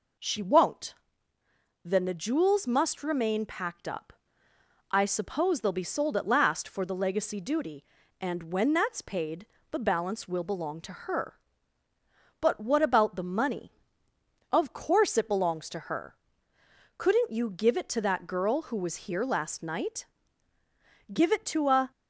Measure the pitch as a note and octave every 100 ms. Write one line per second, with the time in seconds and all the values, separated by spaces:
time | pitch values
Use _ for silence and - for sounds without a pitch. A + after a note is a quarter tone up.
0 | _ _ - G#3 F#3 D4 F#3+ - - -
1 | _ _ _ _ _ _ _ _ E3+ F#3+
2 | F#3 F3 G#3 C#4 F#4 G4+ B3 A#3+ D#4 -
3 | D4 D4 A3 G#3+ G#3+ - F3+ - E3 -
4 | - _ _ _ _ _ _ _ _ G3
5 | G3+ - G3 - F4+ D#4 G#3 F3 F3 -
6 | D4 G#3 F#3+ G3+ G3 D#3+ - - F3+ F#3
7 | F#3+ F#3+ - G#3 F#3 D#4 E3+ D3 _ _
8 | _ _ F#3 F3 E3 F#3 B3 D#4+ A#4 -
9 | - G3 D#3 E3 G#3+ _ _ C#4+ G#3+ E3+
10 | F3 A3 - F3+ E3+ F#3+ D#3 D#3+ - F3
11 | - E4+ - _ _ _ _ _ _ _
12 | _ _ _ _ D#4+ - A3 D4 D4+ A#3
13 | A3 F3+ F3+ F#3+ C#4 G#3+ - _ _ _
14 | _ _ _ _ _ D4+ D4+ - - F#4+
15 | G#4 A3+ G#3+ G3+ F3 D#3+ - E3+ - C#3
16 | - _ _ _ _ _ _ _ _ -
17 | F4 G#4+ A#4+ A3+ A#3 F3+ A3 B3+ - A#3
18 | G3+ F#3 F3 F3+ G3 C#4+ - A3 F3 -
19 | - F3 C4 F3+ D#3 - D#3+ E3 F#4+ -
20 | - _ _ _ _ _ _ _ _ _
21 | - G3 E4 G#4 - D#4+ C#4+ C4 C4 _